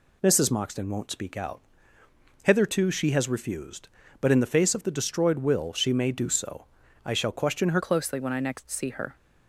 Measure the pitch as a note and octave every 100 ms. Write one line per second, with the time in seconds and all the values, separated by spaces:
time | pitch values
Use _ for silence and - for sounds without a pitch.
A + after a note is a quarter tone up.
0 | _ _ F#3+ F#3 C#3 A#2 G2 - G2 G2+
1 | G2+ - F#2+ G2+ D#2+ - _ _ _ _
2 | - _ _ _ - G#3 G3+ - F#3+ -
3 | D#3 C#3 B2+ A#2+ - E2+ D2+ - - _
4 | - - C3+ C3 A#2+ D#3 F#3 G#3+ - C#3
5 | - - E3+ D3+ C3+ A#2+ D#2+ - C3 B2+
6 | B2 B2 G2+ - - - - _ _ _
7 | - A#2 A2+ - D3 - F3+ F3 - E3+
8 | - C3+ B2+ B2+ C3+ - - - C3+ -
9 | - - _ _